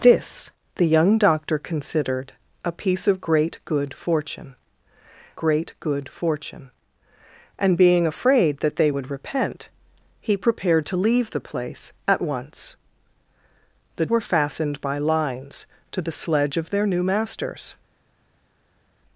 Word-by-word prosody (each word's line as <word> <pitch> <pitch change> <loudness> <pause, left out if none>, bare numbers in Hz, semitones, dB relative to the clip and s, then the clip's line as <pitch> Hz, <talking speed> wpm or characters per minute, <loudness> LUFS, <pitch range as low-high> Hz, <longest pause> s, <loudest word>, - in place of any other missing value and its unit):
This 245 0 +5 0.3
the 175 - +4
young 165 +7 +5
doctor 155 -6 +3
considered 145 -4 -3 0.3
a 170 - 0
piece 185 +3 -2
of 190 -2 +3
great 160 -1 +1
good 145 -3 -1
fortune 150 -5 -3 0.8
great 160 0 0
good 140 -3 -3
fortune, 150 -5 -4 0.9
and 190 -3 +3
being 180 -2 +6
afraid 160 - +3
that 150 - 0
they 150 - +4
would 140 -2 -3
repent, 145 - -4 0.5
he 205 -3 +1
prepared 175 -8 +2
to 185 - -3
leave 225 +4 +2
the - - -2
place 125 -3 -7
at - - +3
once. - - -4 1.2
The 165 - 0
were 230 0 +4
fastened 150 -5 -1
by 140 0 -2
lines 145 -3 -2 0.3
to 185 - -2
the 165 0 -4
sledge 150 -2 +1
of 165 0 -3
their 205 +1 +1
new 180 -3 +1
masters. 205 +4 -2
160 Hz, 130 wpm, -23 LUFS, 145-185 Hz, 1.2 s, being